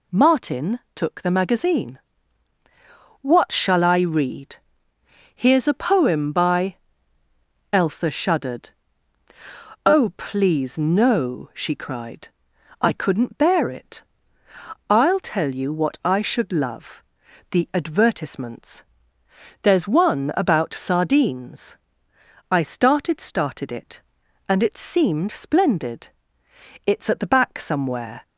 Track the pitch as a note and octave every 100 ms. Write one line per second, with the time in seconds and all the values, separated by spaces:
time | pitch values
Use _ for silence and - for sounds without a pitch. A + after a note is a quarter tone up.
0 | _ F3+ D4 D#4 - B2+ D#3 A#3+ _ -
1 | - - F3+ F#3 F3+ A#3+ F4+ D#4 B2 C3
2 | _ _ _ _ _ _ _ _ _ -
3 | _ _ C4+ F4 - - - F3+ F3 F3+
4 | F3+ D#3 C3 C3+ C3+ - _ _ _ _
5 | _ _ _ _ B3 C4 D4 - - F#4+
6 | C4 D3+ D3 D3 F3 F3+ F#3+ - _ _
7 | _ _ _ _ _ _ _ G3 E3 -
8 | D#3+ - - D#3+ C3 B2 - _ _ _
9 | _ _ _ - - - - - - D4+
10 | A3 - - G3+ G3 D3+ C3 - D#3 F3+
11 | B3+ G#3 B2+ B2+ - - - C#3+ - B2
12 | A#2 - - _ _ _ _ - A3+ -
13 | - F#3 B3 - D#4+ F#4 G3+ C3 _ -
14 | _ _ _ _ _ - - - _ G#3+
15 | D4 F#4+ - G#3 C#3+ C3 C3+ D#3 D#3 -
16 | F3 G3 G#3 - A3+ E3 C3 A2+ - -
17 | _ _ _ - _ F3+ E3+ F3+ D#3 D#3
18 | A3+ - D3+ - A#2+ A#2 - - _ _
19 | _ _ _ _ - _ G#3+ F#3+ G3 C4+
20 | F4+ C#3+ C#3 - F3 D#3+ D#3+ - - F3
21 | F3 C#4 A#3 B2+ B2 C#3 - - _ _
22 | _ _ _ _ _ F3+ D#3 - B3+ D4
23 | - D#4+ - - C#3+ - C#3 A#2+ _ -
24 | _ _ _ _ - F#3+ A3+ - - F4
25 | C4 D3+ G3 - - D#4+ F#4+ F#3 B2 A#2
26 | - _ _ _ _ _ - - - G3+
27 | - - F#3 C4 - - - C#3+ C3+ B2
28 | A#2 A#2 _